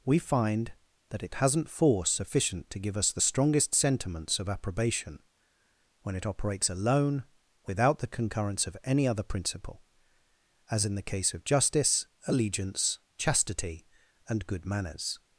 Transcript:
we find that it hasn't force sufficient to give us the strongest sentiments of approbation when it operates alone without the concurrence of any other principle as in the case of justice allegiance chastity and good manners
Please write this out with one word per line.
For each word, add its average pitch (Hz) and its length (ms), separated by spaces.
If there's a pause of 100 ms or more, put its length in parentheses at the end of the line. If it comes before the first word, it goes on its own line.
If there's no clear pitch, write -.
we 139 160
find 113 540 (360)
that 104 140
it - 120
hasn't 139 340
force 110 420
sufficient - 580
to - 100
give 98 180
us 101 140
the - 100
strongest 147 560
sentiments 95 640
of 95 80
approbation 98 720 (800)
when 95 140
it 92 100
operates 101 440
alone 135 560 (400)
without 117 320
the 120 100
concurrence 104 580
of - 180
any 135 240
other 107 160
principle - 580 (920)
as 107 140
in 101 100
the 98 60
case - 320
of 85 100
justice - 640 (200)
allegiance 101 720 (180)
chastity - 680 (420)
and 107 180
good 85 200
manners 95 540 (180)